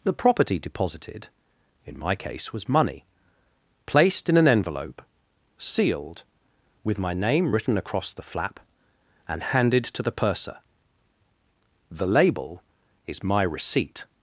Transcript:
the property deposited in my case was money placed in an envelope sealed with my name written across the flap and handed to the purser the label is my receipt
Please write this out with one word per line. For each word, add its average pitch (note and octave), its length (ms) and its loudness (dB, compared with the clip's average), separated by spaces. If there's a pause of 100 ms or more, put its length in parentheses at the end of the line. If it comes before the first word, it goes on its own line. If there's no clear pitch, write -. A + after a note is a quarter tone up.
the F#3 100 0
property G3+ 440 2
deposited - 680 -6 (580)
in B1+ 120 -12
my E2+ 180 -2
case - 360 -10
was G#2+ 160 -10
money B2+ 380 0 (800)
placed F3 440 4
in E3 80 6
an E3 100 8
envelope E2+ 560 0 (540)
sealed E2+ 680 -2 (600)
with G#2+ 140 0
my F2+ 160 -2
name A#2 400 2
written A2 260 0
across - 360 -4
the - 100 -16
flap - 380 -8 (680)
and D#2+ 160 -6
handed B2 420 2
to - 180 -8
the A2 100 -2
purser - 460 -4 (1300)
the E2+ 160 -4
label G2+ 560 2 (440)
is - 160 -10
my G2 200 2
receipt E2 640 -4 (180)